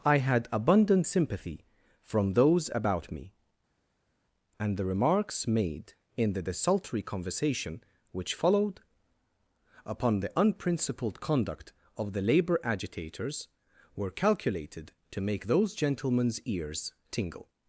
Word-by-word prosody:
I 145 0 +6
had 125 -3 +2
abundant 180 - +5
sympathy 155 - -2 0.4
from 100 -3 0
those 155 +7 +5
about 100 -8 -1
me, - - -11 1.3
and 105 -2 -1
the 100 - -2
remarks 155 - +1
made 110 -10 -1 0.2
in 110 -4 +2
the 95 -1 -4
desultory 110 - 0
conversation 95 - -3 0.3
which 90 0 -3
followed, 200 +3 +2 1.0
upon 110 -5 0
the 100 - -5
unprincipled 170 - 0
conduct - - -2 0.2
of 105 -2 -5
the 100 -1 -3
labor 170 - +4
agitators, 100 -7 -5 0.5
were 100 -1 -4
calculated 100 - -1 0.2
to 100 - -6
make 100 -1 -3
those 190 - +3
gentlemen's 130 - 0
ears 80 - -4 0.2
tingle. - - -6
115 Hz, 115 wpm, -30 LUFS, -, 1.3 s, I